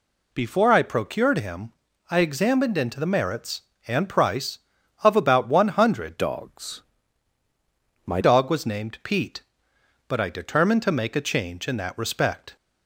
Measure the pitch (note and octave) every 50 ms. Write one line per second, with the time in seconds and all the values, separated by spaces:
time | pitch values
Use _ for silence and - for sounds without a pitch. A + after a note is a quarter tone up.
0 | _ _ _ _ _ _ _ C3+ B2 A2 - F3+ G#3 A#3+ A#3 F3+ C#3 - - A#2+
1 | G#2 - - G#3 A#3+ C#4 B3 D3 G2+ F#2+ E2+ E2+ G#2+ A#2 _ _ _ _ _ _
2 | _ _ E3+ F3 F3 D#3 C#3+ C3 F#3+ A#3 C4+ C4 C#4 B3 G#3+ E3 B2+ A#2 - C3
3 | D3+ F3 G3+ F3 G#2+ F2+ G#2 A#2+ _ - - - _ _ _ _ _ - A#2 C#3
4 | G3 F#3 - F#3+ C#3+ G2 F#2+ C3 - - - _ _ _ _ _ _ _ _ _
5 | - G#3+ G3+ G#3+ D3+ C3+ B2+ B2+ A#2 A2+ C#3 F3 G#3 G3+ - - A3 A#3+ E3+ G2
6 | D#2+ D#2+ E2 - F#2 D2 B1 - - - _ - - - - - _ _ _ _
7 | _ _ _ _ _ _ _ _ _ _ _ _ _ _ _ _ _ _ _ _
8 | _ - F2+ F2+ - D3 B2 B2+ C3+ C3 E3 D3 - A#2 G#2 G#2 G#2+ A2+ - -
9 | _ - G#3 F#3+ A2 F2+ _ - _ _ _ _ _ _ _ _ _ _ _ _
10 | _ _ C3 B2+ G2+ F2+ - F#2 F2 - - D3 E3+ G3+ A3+ A3+ - G3+ E3 B2
11 | A2 A#2 - D3 C#3 - - C3+ F#2+ F2 F2 F2 - - C3 G#2+ F#2 F2+ - -
12 | A2+ - - - D3 A2 D#2+ - _ - - _ _ _ _ _ _